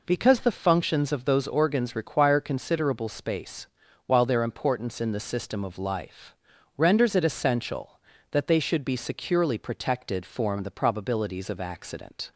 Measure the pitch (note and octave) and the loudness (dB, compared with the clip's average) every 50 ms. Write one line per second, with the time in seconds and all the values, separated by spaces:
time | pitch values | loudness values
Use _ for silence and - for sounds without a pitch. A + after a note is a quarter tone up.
0 | _ - F3+ - - B3 C4 A#3+ - A#3 - - - F3+ E3 E3+ E3+ - E3+ D3 | _ -2 -2 4 6 4 4 6 2 -2 -2 2 4 4 4 4 4 2 0 0
1 | D3 C#3 D3+ B2+ B2+ D3 C3+ C3+ B2 - - D3 D#3 D3 C#3+ C3 B2 A#2+ - A#2 | 0 0 -2 -2 2 2 2 2 0 0 0 0 0 2 0 -2 -2 -2 -4 -8
2 | G#2+ - - D3+ D3 C#3+ C#3+ D3 - - C#3 B2+ - - E3+ D3+ D#3 C#3+ B2+ A2+ | -8 -2 2 2 4 4 4 2 2 -2 -4 -4 0 -2 -2 0 2 0 0 -2
3 | A#2 A2 - - _ - G#2 F2+ - - - - - _ _ _ _ _ _ _ | -4 -8 -8 -8 _ -4 -4 -4 -6 -10 -16 -16 -18 _ _ _ _ _ _ _
4 | _ - B2+ B2 B2 A#2+ B2+ A#2 A#2 A#2 - - - C#3+ C3 - A2+ A#2+ - - | _ 2 4 4 4 4 2 2 2 0 -4 -2 0 0 0 0 -4 -8 -6 -4
5 | A#2 A2+ G#2 G#2+ - - - A#2+ - - - G2+ G2+ F#2+ F#2 - F#2+ F#2+ F#2+ F2+ | -4 -2 -2 -4 -4 -4 -6 -6 -4 -4 -4 -4 -4 -6 -6 -6 -4 -4 -4 -4
6 | C2+ - - - - - _ _ _ _ _ _ _ _ _ - D#3 E3+ G3 G#3+ | -6 -10 -16 -20 -20 -20 _ _ _ _ _ _ _ _ _ 2 4 4 6 4
7 | - - - F#3 D3+ D#3 - - - C#3 A#2+ A#2+ - - - A#1+ - _ _ _ | 4 2 2 2 0 0 -2 0 0 0 0 0 -2 -4 -8 -8 -8 _ _ _
8 | _ _ _ - _ _ - C#3+ C#3 - E3 D#3+ - - F#3 D3+ C3 C3 B2+ B2 | _ _ _ -20 _ _ -2 -2 2 4 2 2 2 0 -2 -2 0 -2 -4 -4
9 | - - - - - - F3+ F3 E3+ D3+ A#2+ G#2 - - A2 _ - C#3 B2+ - | -4 -8 -8 -8 -4 0 2 2 2 2 0 -2 -4 -6 -8 _ 0 -2 -2 -2
10 | - - G2+ F#2 F2+ - - - A2+ G#2 G2+ G2+ F#2+ F#2 _ - - B2 G#2 G#2+ | -2 -4 -4 -4 -4 -6 -4 -2 -2 0 -2 -2 -6 -8 _ 0 0 0 0 0
11 | G2 C3 A#2+ A2 A2 F#2 F#2 F#2 F#2+ - G2+ F2+ F#2 F2+ F2 - - - - D#2 | -2 -2 -2 0 -2 -2 -4 -6 -6 -6 -6 -6 -6 -8 -8 -10 -10 -12 -12 -12
12 | - G1+ - - - - _ | -12 -14 -14 -14 -14 -14 _